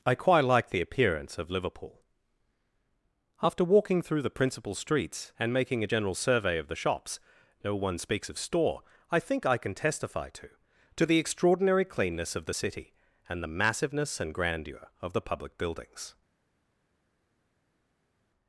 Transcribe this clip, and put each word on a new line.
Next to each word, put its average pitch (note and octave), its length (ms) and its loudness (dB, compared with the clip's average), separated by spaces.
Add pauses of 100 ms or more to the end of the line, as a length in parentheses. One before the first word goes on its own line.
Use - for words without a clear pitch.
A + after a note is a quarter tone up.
I B2 120 2
quite D#3+ 300 4
like B2 260 4
the F#2 100 0
appearance E2 560 0
of E2+ 140 -6
Liverpool. - 500 -6 (1400)
After E3+ 200 2
walking F#3 380 4
through D3+ 220 -2
the A2+ 80 0
principal B2+ 420 -2
streets - 640 -2
and A#2 160 0
making B2+ 300 0
a G2+ 100 0
general G#2 220 0
survey G2+ 440 0
of D2 100 -6
the - 80 -6
shops, - 420 -4 (460)
no G2+ 100 -2
one F#2+ 240 0
speaks - 320 -4
of - 80 -10
store, - 440 0 (280)
I E3+ 80 2
think C4+ 260 -2
I B2+ 140 2
can G2 160 -6
testify F#2 560 -4
to - 200 -18 (480)
to E3 80 4
the E3 120 4
extraordinary F#3 680 4
cleanness E2+ 480 -2
of E2 120 -6
the - 100 -4
city, - 400 -6 (340)
and F2 160 -4
the D#2+ 100 -6
massiveness C3+ 640 -2
and F#2 160 -6
grandeur E2 560 -4 (120)
of F2+ 100 -8
the A2+ 80 -2
public - 380 -8
buildings. - 580 -8 (2250)